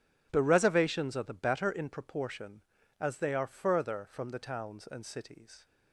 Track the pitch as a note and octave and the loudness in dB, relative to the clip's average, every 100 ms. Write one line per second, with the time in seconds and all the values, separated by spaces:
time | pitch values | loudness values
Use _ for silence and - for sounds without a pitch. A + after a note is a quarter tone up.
0 | _ _ _ D#3 C#3 F3 G#3 E3+ D#3+ - | _ _ _ 2 6 6 8 4 4 0
1 | C#3 B2+ A2+ G#2+ A#2+ C3 G3 F3+ D3 - | -4 -4 -6 -2 0 2 0 -2 -6 -8
2 | - D3+ B2+ - G2+ G#2 _ _ _ _ | -8 -6 -6 -6 -14 -16 _ _ _ _
3 | D3 - D#3 C#3 C3+ - G3 F3 A#2+ G#2 | -6 -2 -2 0 -4 -2 2 2 2 -6
4 | G2+ - B2 A#2+ - B2 G#2+ G#2 - B2 | -8 -8 -8 -8 -6 -8 -8 -12 -12 -12
5 | A2 B2 - - A2+ - _ _ _ | -10 -10 -12 -20 -20 -20 _ _ _